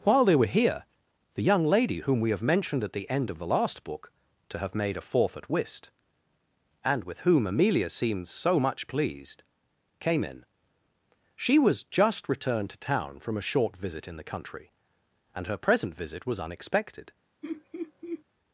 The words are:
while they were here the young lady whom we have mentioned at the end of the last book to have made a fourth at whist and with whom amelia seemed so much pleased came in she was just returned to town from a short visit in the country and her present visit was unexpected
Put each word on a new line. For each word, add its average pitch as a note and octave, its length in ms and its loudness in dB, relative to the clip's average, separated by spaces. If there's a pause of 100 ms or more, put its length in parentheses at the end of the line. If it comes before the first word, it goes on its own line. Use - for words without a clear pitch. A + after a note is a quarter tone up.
while B3+ 220 6
they F#3 100 8
were B2 120 6
here A#2+ 360 2 (520)
the G#2 80 -2
young F3 220 4
lady F3 340 2
whom C3 220 0
we A2+ 100 2
have F#2+ 100 -2
mentioned D3 420 0
at G2+ 100 -6
the G2 160 -6
end B2+ 200 -2
of F2 80 -8
the E2+ 80 -8
last E3 380 -2
book - 280 -10 (380)
to - 80 -8
have F2+ 160 -4
made G2+ 240 -2
a - 40 -8
fourth - 360 0
at - 120 -14
whist - 420 -4 (920)
and B2+ 200 0
with F2 160 -10
whom D#3 260 4
amelia A2+ 440 2
seemed G2+ 380 -2
so F3 320 0
much C3 280 -2
pleased C3 560 -6 (560)
came D#3+ 240 0
in C2 220 -10 (920)
she C#4 240 4
was G3+ 240 4
just - 440 2
returned A#2 440 -2
to - 80 -16
town D2 400 -4
from A2 180 -4
a G2+ 100 -4
short G#2 300 0
visit F2+ 300 -8
in E2+ 80 -10
the D#2 80 -12
country - 480 -12 (640)
and F2+ 100 -6
her G2+ 120 -4
present G3 360 0
visit E2 320 -10
was A#2 140 -4
unexpected F2 720 -6 (1400)